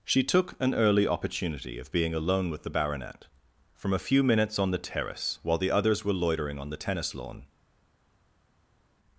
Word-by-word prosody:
She 130 Hz, -, +3 dB
took 180 Hz, +7 st, +2 dB
an 130 Hz, 0 st, +2 dB
early 105 Hz, -2 st, +4 dB
opportunity 80 Hz, -10 st, -3 dB
of 65 Hz, +3 st, -12 dB
being 80 Hz, 0 st, +1 dB
alone 90 Hz, +3 st, 0 dB
with 75 Hz, -2 st, -7 dB
the -, -, -6 dB
baronet 75 Hz, -3 st, -4 dB, 0.5 s
from 100 Hz, -, -2 dB
a 95 Hz, -, +1 dB
few 135 Hz, +4 st, +3 dB
minutes 110 Hz, -4 st, +3 dB
on 95 Hz, -1 st, +2 dB
the 90 Hz, -, +1 dB
terrace 90 Hz, -, -4 dB
while 80 Hz, 0 st, +1 dB
the 95 Hz, +1 st, 0 dB
others 105 Hz, +1 st, +2 dB
were 100 Hz, -, +2 dB
loitering 80 Hz, -5 st, -1 dB
on 70 Hz, +1 st, -8 dB
the 75 Hz, -, -7 dB
tennis -, -, -3 dB
lawn. -, -, -10 dB
95 Hz, 175 wpm, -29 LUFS, 80-105 Hz, 0.5 s, early